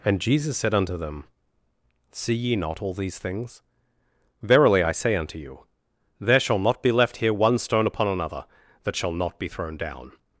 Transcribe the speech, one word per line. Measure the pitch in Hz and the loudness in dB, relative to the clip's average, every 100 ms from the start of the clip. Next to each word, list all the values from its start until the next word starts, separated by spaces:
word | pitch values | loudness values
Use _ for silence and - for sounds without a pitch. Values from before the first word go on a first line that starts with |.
And | 107 98 | 0 0
Jesus | 110 147 151 127 | 2 0 0 -2
said | 110 | 2
unto | 104 90 90 | 2 0 -4
them, | 78 76 - _ _ _ _ _ _ _ _ | -6 -8 -12 _ _ _ _ _ _ _ _
See | - - | -10 -2
ye | 117 123 | -2 0
not | 110 80 - | 0 -2 -4
all | 98 | -6
these | 92 95 - | -4 -6 -6
things? | 95 98 120 - _ _ _ _ _ _ _ _ | -6 -6 -8 -14 _ _ _ _ _ _ _ _
verily | 101 131 135 95 | 4 6 8 6
I | 82 | 4
say | - 120 | 0 0
unto | 98 78 85 | 0 -2 -10
you, | 69 65 _ _ _ _ _ _ | -14 -16 _ _ _ _ _ _
There | 104 131 | 2 2
shall | - 104 | 2 2
not | 101 - | 2 2
be | 127 | 0
left | 117 120 - | 2 0 0
here | 113 | -2
one | 104 110 123 | 2 2 2
stone | - 110 | 0 0
upon | 107 - 104 | 0 0 -2
another, | 92 80 69 - _ _ _ | -2 -4 -8 -14 _ _ _
that | - | -6
shall | - 92 | -4 -4
not | 85 87 - | -2 -4 -4
be | 87 | -10
thrown | - 82 78 | -6 -8 -8
down. | 80 65 64 _ _ _ | -10 -10 -18 _ _ _